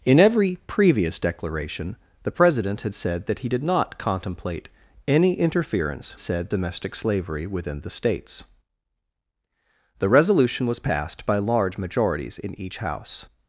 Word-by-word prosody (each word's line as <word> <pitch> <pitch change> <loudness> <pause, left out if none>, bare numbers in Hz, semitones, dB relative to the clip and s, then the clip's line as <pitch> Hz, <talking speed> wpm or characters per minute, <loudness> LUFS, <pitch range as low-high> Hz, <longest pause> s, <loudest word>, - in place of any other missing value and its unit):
In 130 +4 +7
every 200 -2 +6
previous 160 - +3
declaration 80 -3 -4 0.3
the - - -3
President 115 - +3
had 105 -2 -5
said 90 -1 -3
that 110 - -2
he 125 - -5
did 125 +2 -1
not 180 +3 0
contemplate 90 -2 -5 0.4
any 170 +6 +5
interference 160 - -1
said 85 +1 -3
domestic 90 -4 -4
slavery 85 -7 -2
within 85 -7 -6
the - - -10
States. - - -2 1.6
The 95 - +1
resolution 135 - +5
was 120 0 -2
passed 75 +2 -3
by 105 -1 +2
large 100 -3 +1
majorities 95 -3 -2
in - - -9
each 95 -2 -8
House. - - -5
100 Hz, 140 wpm, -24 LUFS, 85-140 Hz, 1.6 s, In